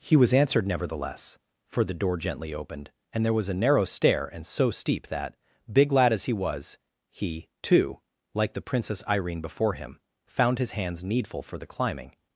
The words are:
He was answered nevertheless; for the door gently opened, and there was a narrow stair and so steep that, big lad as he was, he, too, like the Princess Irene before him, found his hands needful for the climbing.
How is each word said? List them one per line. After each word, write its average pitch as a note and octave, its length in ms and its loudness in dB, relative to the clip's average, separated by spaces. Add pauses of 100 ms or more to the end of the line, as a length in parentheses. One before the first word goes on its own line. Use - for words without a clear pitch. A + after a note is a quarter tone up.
He - 120 4
was B2 180 6
answered C3 320 2
nevertheless; D#2 720 -4 (300)
for - 160 0
the F#2 100 -2
door F2+ 240 0
gently D#2+ 380 -6
opened, D2 340 -8 (240)
and A2+ 100 0
there A2+ 120 2
was G2+ 140 0
a F#2 140 0
narrow B2 220 4
stair F2 400 2
and E2 220 -10
so B2+ 240 0
steep - 360 -4
that, C#2+ 280 -6 (360)
big C#3 200 4
lad C3 200 6
as G#2+ 120 -2
he A#2+ 100 -2
was, D#2+ 460 -4 (320)
he, D#2+ 380 -6 (120)
too, E2+ 400 2 (320)
like G#2+ 200 0
the F#2+ 120 -8
Princess A2 420 -4
Irene F2+ 340 -2
before G2 340 -2
him, C#2+ 240 -12 (260)
found B2 320 0
his B2 140 -2
hands F2 320 -4
needful G2 400 -4
for - 160 -10
the D2+ 80 -10
climbing. C#2+ 480 -6 (200)